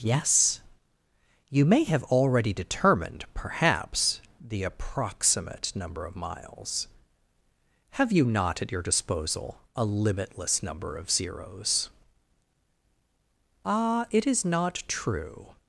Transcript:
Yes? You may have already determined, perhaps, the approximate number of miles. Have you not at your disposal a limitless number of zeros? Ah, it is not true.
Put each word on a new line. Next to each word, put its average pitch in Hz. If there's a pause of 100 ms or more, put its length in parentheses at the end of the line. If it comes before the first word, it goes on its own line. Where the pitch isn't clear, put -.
Yes? - (880)
You 139
may 226
have 147
already 127
determined, -
perhaps, - (180)
the 110
approximate -
number 85
of 87
miles. - (1040)
Have 262
you 170
not 101
at -
your 92
disposal - (160)
a 120
limitless 101
number 80
of 80
zeros? - (1800)
Ah, 226
it 220
is 254
not 175
true. - (140)